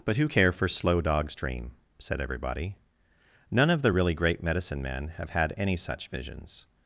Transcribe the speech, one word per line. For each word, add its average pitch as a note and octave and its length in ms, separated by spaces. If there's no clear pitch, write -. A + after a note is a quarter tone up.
"But G#2+ 140
who D3+ 100
care F#2 280
for F#2 160
Slow F2 320
Dog's D2+ 340
dream?" B1 360
said - 220
everybody; C2 560
"none C3+ 180
of E3+ 120
the B2 100
really F2+ 240
great E2+ 300
medicine E2 380
men C2+ 360
have - 140
had D#2+ 260
any G2 180
such - 340
visions!" - 580